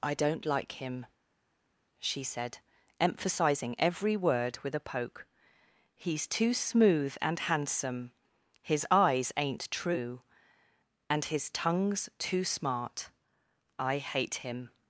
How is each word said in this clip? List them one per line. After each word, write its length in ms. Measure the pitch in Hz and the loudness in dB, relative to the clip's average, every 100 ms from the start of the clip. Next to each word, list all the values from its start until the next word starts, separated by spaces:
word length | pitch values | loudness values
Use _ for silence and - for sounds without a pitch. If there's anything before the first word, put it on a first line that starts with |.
'I 100 | 147 | -2
don't 300 | 147 147 160 | 2 0 0
like 280 | 156 139 - | 0 0 -2
him,' 320 | - 131 127 120 _ _ _ _ _ _ _ _ _ | -10 -8 -8 -10 _ _ _ _ _ _ _ _ _
she 240 | - 139 | -6 -6
said, 360 | 131 - 120 - _ _ _ _ | -6 -6 -6 -8 _ _ _ _
emphasizing 760 | 180 - 190 - 160 143 120 - | 0 2 -4 2 2 2 -2 0
every 380 | 170 175 208 214 | 0 2 0 2
word 420 | 180 123 123 - | 2 2 -2 -4
with 120 | 139 | -6
a 60 | 147 | -6
poke. 460 | - 131 120 - - _ _ _ _ _ _ | -6 -6 -6 -10 -20 _ _ _ _ _ _
'He's 320 | _ 180 156 - | _ -6 -4 -4
too 280 | - 226 | 0 2
smooth 600 | 240 - 226 214 160 139 - | 2 2 6 8 6 0 -2
and 180 | 156 165 | -2 -2
handsome, 720 | - 160 143 - 135 123 123 _ _ _ _ _ | 0 0 0 -4 -4 -6 -8 _ _ _ _ _
his 240 | - 151 - | -2 -2 6
eyes 420 | 190 180 131 123 - | 6 8 4 0 -2
ain't 340 | 139 127 - | -2 -4 -6
true, 520 | - 175 175 120 123 _ _ _ _ _ _ _ _ _ | -4 -2 -2 -2 -8 _ _ _ _ _ _ _ _ _
and 160 | 151 | -2
his 260 | - 151 - | 0 -4 -4
tongue's 580 | - 165 175 196 202 - _ | -2 0 2 0 -2 -6 _
too 260 | - 185 | -2 -2
smart. 640 | 185 - 147 123 120 - - _ _ _ _ _ _ - | 0 -2 -2 -2 -6 -10 -14 _ _ _ _ _ _ -4
I 200 | 131 139 | -2 -2
hate 360 | 135 139 - - | -2 -2 -2 -6
him. 340 | 131 120 120 _ | -8 -8 -10 _